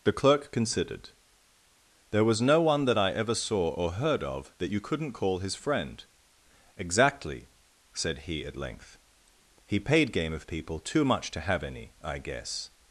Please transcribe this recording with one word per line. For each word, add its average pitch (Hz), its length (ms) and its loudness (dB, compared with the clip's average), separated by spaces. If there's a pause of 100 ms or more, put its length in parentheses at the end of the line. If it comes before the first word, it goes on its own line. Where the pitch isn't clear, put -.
The 104 100 4
clerk 143 380 4
considered. - 600 -2 (960)
"There 107 140 4
was 113 180 4
no 143 180 6
one 151 260 4
that 120 120 4
I 95 140 4
ever 110 240 0
saw 92 340 0
or 85 240 -2
heard 131 300 -2
of 67 340 -8
that 90 120 -4
you 101 100 0
couldn't 151 320 -6
call 95 280 0
his 95 160 -6
friend, 78 500 -6 (720)
exactly," 87 720 0 (440)
said 80 260 -4
he 78 260 -6
at 69 120 -10
length. 67 440 -12 (680)
"He 101 140 -2
paid 139 340 2
game 80 200 -2
of 78 140 -10
people 80 320 -6
too - 240 0
much 117 280 0
to 85 100 -8
have 87 220 -2
any 62 300 -10 (100)
I 73 160 -6
guess." 67 520 -10 (200)